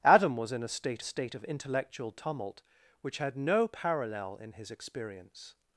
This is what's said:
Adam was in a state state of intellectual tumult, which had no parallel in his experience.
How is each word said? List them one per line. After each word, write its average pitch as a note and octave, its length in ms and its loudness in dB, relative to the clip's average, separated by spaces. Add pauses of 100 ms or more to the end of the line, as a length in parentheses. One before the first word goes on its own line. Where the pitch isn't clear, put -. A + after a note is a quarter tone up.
Adam F3 320 10
was A2+ 160 -2
in A#2+ 120 -2
a A#2 40 -4
state A#2+ 360 -6
state C3 340 -6
of A#2 100 -10
intellectual C3+ 680 -4
tumult, B2 520 -6 (380)
which - 180 -6
had C#3 180 -2
no F#3+ 300 4
parallel G#2+ 720 -4
in A2 120 -12
his G#2+ 180 -14
experience. G#2 840 -12 (220)